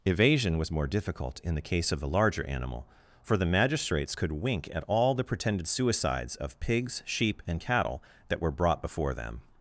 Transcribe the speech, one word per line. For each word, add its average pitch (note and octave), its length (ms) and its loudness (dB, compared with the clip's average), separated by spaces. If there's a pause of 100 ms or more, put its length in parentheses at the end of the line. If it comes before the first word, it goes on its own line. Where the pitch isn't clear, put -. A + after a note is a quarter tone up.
Evasion G2+ 520 4
was D#2 140 -2
more D#2 160 0
difficult E2 540 -4
in F2 120 -2
the D2+ 80 -2
case E2+ 300 -2
of D#2 80 -2
the C#2+ 80 -4
larger F2+ 400 2
animal, B1+ 400 -6 (340)
for A2 160 2
the F#2 80 2
magistrates G2 720 2
could D#2+ 180 -2
wink F2 420 -4
at E2 140 -2
all A#2+ 260 4
the B2+ 120 0
pretended G2 420 -2
suicides C2+ 720 0
of - 220 -6
pigs, B2 460 -2
sheep, - 400 0
and E2 140 -2
cattle G#2+ 460 -2 (260)
that E2+ 100 0
were D#2+ 120 2
brought D#2+ 320 2
before C#2+ 320 -2
them. A#1 260 -10 (200)